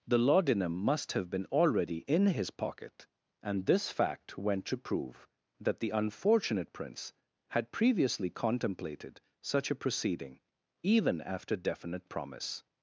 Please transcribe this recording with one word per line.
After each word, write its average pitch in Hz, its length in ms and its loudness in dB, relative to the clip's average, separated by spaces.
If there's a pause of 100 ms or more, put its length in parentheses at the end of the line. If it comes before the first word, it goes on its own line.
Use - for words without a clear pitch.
The 120 100 4
laudanum 120 580 4
must 117 360 -2
have 92 180 -2
been 95 220 -2
already 104 560 2
in 190 200 4
his 123 240 0
pocket, - 560 -8 (360)
and 98 240 -2
this 190 240 2
fact - 460 -2
went 98 300 -2
to 127 100 -2
prove 73 500 -4 (340)
that 107 180 0
the 107 120 -2
unfortunate 107 840 0
Prince - 400 -10 (360)
had 117 220 -2
previously 175 580 2
contemplated 98 920 -4 (200)
such - 300 -2
a 139 40 2
proceeding, 87 680 -4 (420)
even 165 380 2
after 95 360 -4
definite 90 520 -4
promise. 69 540 -8 (200)